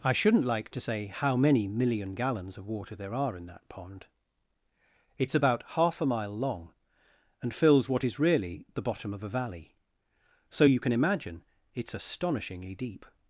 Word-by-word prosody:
I 130 Hz, -2 st, +4 dB
shouldn't 215 Hz, -, +5 dB
like 115 Hz, -3 st, -2 dB
to 130 Hz, -, -7 dB
say 110 Hz, -4 st, -4 dB
how 130 Hz, +7 st, 0 dB
many 130 Hz, -6 st, +5 dB
million 105 Hz, -3 st, -1 dB
gallons 105 Hz, -6 st, -3 dB
of 95 Hz, -, -13 dB
water 110 Hz, 0 st, -8 dB
there 100 Hz, +2 st, -8 dB
are 135 Hz, -5 st, -1 dB
in 90 Hz, -, -12 dB
that 90 Hz, -, -19 dB
pond. 95 Hz, 0 st, -15 dB, 1.1 s
It's 130 Hz, +2 st, -1 dB
about 140 Hz, -6 st, +4 dB
half 165 Hz, +1 st, +2 dB
a 160 Hz, -, +1 dB
mile 110 Hz, -5 st, -1 dB
long, 105 Hz, -9 st, -4 dB, 0.7 s
and 120 Hz, -, -3 dB
fills 145 Hz, 0 st, +6 dB
what 130 Hz, 0 st, 0 dB
is 125 Hz, +3 st, -2 dB
really 150 Hz, -, +2 dB
the -, -, -3 dB
bottom 100 Hz, -, -4 dB
of 100 Hz, +1 st, -9 dB
a -, -, -6 dB
valley, 115 Hz, -9 st, -6 dB, 0.8 s
so -, -, +3 dB
you 135 Hz, -3 st, +7 dB
can 125 Hz, -1 st, 0 dB
imagine 120 Hz, -, 0 dB, 0.3 s
it's -, -, -7 dB
astonishingly 95 Hz, -, -5 dB
deep." 115 Hz, -2 st, -9 dB
120 Hz, 175 wpm, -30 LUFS, 100-135 Hz, 1.1 s, you